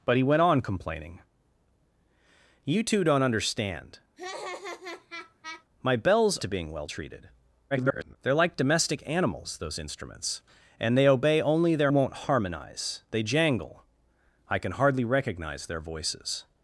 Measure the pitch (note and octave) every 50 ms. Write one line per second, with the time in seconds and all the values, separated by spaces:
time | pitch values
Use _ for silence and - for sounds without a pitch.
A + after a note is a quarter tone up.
0 | _ - B2 B2+ C3 C3 D3 D#3 E3+ F3 D#3+ C3 G#2+ - G2 F2+ - E2 D#2+ D#2
1 | D#2 D#2+ F2 F#2+ - _ _ _ _ _ _ _ _ _ _ _ _ _ _ _
2 | _ _ _ _ _ _ _ _ _ _ _ _ _ C3 D3+ G#3+ A3+ - A3+ G#3
3 | F3+ D#3+ C#3+ C#3 C3+ B2+ A2+ G#2 - - - - G#2+ G2 F2 C#2 B1+ - - -
4 | _ _ _ - F4+ F#4 G4 - G#4 F#4 F4+ F4 F#4 F#4 E4+ - F4 F4+ E4+ F4+
5 | _ _ E4+ E4+ F4 - _ _ - D#4+ E4 E4 _ _ _ _ - C3 B2+ A#2
6 | G#2+ E3+ G3+ A#3 A3+ G#3 E3 - - F#2 G2+ F#2 E2 D#2 D#2+ D2+ D2 D2 - -
7 | D#2 B1 - - - - _ _ _ _ _ _ _ _ C#3 B2+ B2+ C3+ - -
8 | - - - _ - B2 C#3 D#3 E3+ F3+ - - C3+ C3+ D#3 E3 - - D#3 C3
9 | - - D3+ F3+ F3+ B2 D#2+ - - - - - F2+ D#2 D2 D#2+ D#2 C#2+ - -
10 | C2+ B1 G#1 - - - - - _ _ - _ _ _ _ _ A2 A2+ B2 C3
11 | C#3 C#3 C3+ B2 C3+ D3+ D#3 D#3 - C#3 D#3 E3 E3+ E3+ E3 D3 D3+ C#3 C#3+ C#3+
12 | C3+ A#2+ - - - - C#3+ B2 G2+ F2+ E2+ D2+ - - - - - - - -
13 | _ _ - A2 A2+ G#2+ B2 D#3 E3 D#3 C3 G2 D#2 - - - _ _ _ _
14 | _ _ _ _ _ _ _ _ _ - G#2 F#2+ - G2 F2+ A2 C3+ C#3+ C3+ B2+
15 | B2 A2 B2+ C#3 - A#2+ F#2 F2+ D#2+ D#2 C#2+ C#2+ - - E2+ D#2+ D#2 E2 D#2+ D#2
16 | D#2 - - - - - - - - _ _ _